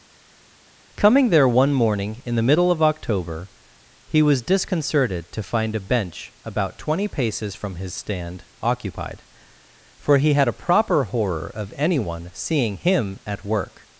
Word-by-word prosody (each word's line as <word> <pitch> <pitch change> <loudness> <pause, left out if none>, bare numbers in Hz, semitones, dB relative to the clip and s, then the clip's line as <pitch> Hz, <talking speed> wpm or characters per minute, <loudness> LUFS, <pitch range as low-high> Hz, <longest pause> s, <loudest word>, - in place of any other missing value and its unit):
Coming 245 +4 +5
there 145 -6 +6
one 130 +4 +4
morning 110 -2 0
in 120 -1 -2
the 115 - +2
middle 165 +8 +4
of 165 -2 0
October, 95 - -1 0.6
he 155 0 +3
was 145 -4 +4
disconcerted 145 - 0
to 110 - -5
find 110 0 -2
a 110 - -2
bench 95 -3 -3
about - - -4
twenty 175 +7 -1
paces 110 - -3
from 100 -4 -8
his 95 0 -7
stand 90 -3 -6 0.2
occupied, - - -4 0.8
for 145 -1 +4
he 150 +2 +3
had 140 -2 +4
a 120 - +1
proper 175 -6 +2
horror 95 -7 -3
of 105 -2 -7
anyone 110 - -1
seeing 120 - -1
him 140 - 0
at 100 -1 -6
work. 105 0 -4
120 Hz, 150 wpm, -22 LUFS, 100-155 Hz, 0.8 s, there